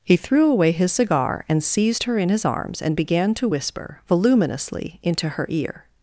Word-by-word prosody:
He 180 - +5
threw 300 - +3
away 165 -11 +4
his 180 +2 0
cigar 180 -5 0
and 155 -1 +1
seized 220 +8 +1
her 240 -2 -1
in 185 -3 0
his 215 +3 0
arms - - -3
and 155 0 -1
began 175 +6 0
to 240 0 -1
whisper 145 - -5
voluminously 180 - +1
into 170 -2 -1
her 145 - -5
ear. 160 -4 -5
180 Hz, 190 wpm, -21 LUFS, 160-225 Hz, -, He